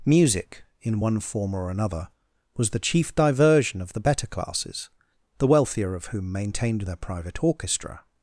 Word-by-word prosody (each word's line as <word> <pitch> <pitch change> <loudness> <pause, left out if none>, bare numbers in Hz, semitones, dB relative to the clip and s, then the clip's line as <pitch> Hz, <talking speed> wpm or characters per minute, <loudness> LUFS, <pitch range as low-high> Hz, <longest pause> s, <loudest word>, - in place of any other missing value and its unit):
Music 155 -1 +4 0.2
in 110 -2 -2
one 110 +1 0
form 100 -2 -4
or 90 -1 -5
another 95 -3 -4 0.5
was 115 -4 +1
the 115 - -2
chief 165 +3 +1
diversion 150 - +5
of 90 0 -11
the 110 - -5
better 145 +3 +1
classes, - - -5 0.5
the 135 - +3
wealthier 115 -10 +3
of 90 -1 -8
whom 95 -4 -6
maintained 105 +3 -3
their 95 -3 -7
private 85 - -10
orchestra. 160 - -1
110 Hz, 160 wpm, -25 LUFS, 95-140 Hz, 0.5 s, diversion